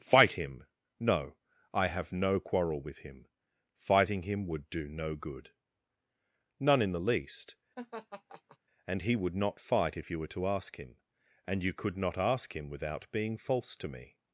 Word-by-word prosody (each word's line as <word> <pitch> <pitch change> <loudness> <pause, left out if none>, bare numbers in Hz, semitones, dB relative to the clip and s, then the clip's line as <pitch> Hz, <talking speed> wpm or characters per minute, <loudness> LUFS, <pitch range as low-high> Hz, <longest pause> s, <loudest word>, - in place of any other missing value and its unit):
"Fight - - +10
him! 65 -3 -7 0.3
No; - - +1 0.4
I - - +5
have - - -5
no 95 +1 +2
quarrel 80 -5 0
with - - -11
him. 65 -2 -15 0.5
Fighting 100 -1 +4
him 100 0 -3
would 80 -2 -6
do 80 -4 -5
no 80 0 -4
good." 75 - -10 1.1
"None 140 -2 +6
in 100 -3 +2
the 85 +2 -3
least; 95 - -1 1.3
and 90 +1 -2
he 120 +2 +3
would 90 -4 -2
not 100 +1 0
fight - - +1
if - - -8
you 85 -2 -4
were 80 - -6
to 90 +1 -3
ask 100 -1 -2
him; 60 - -13 0.5
and 95 0 -2
you 95 - +2
could 100 -1 -4
not 95 -2 -1
ask 125 +7 +1
him 75 -2 -7
without 70 -1 -7
being 110 +1 -2
false 125 0 -2
to - - -8
me." 65 -3 -15
90 Hz, 170 wpm, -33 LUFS, 80-100 Hz, 1.3 s, Fight